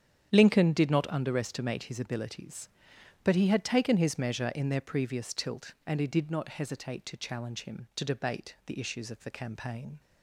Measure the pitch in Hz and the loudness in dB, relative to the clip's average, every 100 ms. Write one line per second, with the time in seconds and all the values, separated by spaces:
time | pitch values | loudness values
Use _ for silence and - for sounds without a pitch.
0 | _ _ _ 202 214 202 170 156 151 147 | _ _ _ 8 8 8 6 4 4 4
1 | - 147 131 123 113 - 123 110 - 120 | 2 -2 0 -2 -2 -4 -4 -4 -6 -8
2 | 117 117 110 - - - - _ - - | -4 -6 -6 -10 -14 -16 -16 _ -20 -20
3 | - _ - 180 190 208 - 247 254 208 | -20 _ 2 4 4 4 4 2 4 4
4 | 160 - 123 120 120 147 139 135 - 147 | 4 2 -2 0 -2 -2 0 -2 -2 -2
5 | 127 123 117 - 139 120 - - - 151 | -2 -4 -6 -6 -6 -8 -12 -14 -4 -2
6 | 147 165 151 160 143 - 143 147 - 123 | 2 0 0 -6 -6 -8 -6 -6 -8 -10
7 | - 131 - 120 120 117 - - 127 - | -10 -12 -8 -8 -6 -10 -10 -12 -12 -6
8 | 139 131 127 117 - - - - 117 - | -4 -2 -2 -4 -12 -18 -10 -8 -6 -8
9 | 113 113 - - 120 107 127 117 165 151 | -10 -10 -12 -8 -8 -8 -8 -8 -12 -16
10 | _ _ | _ _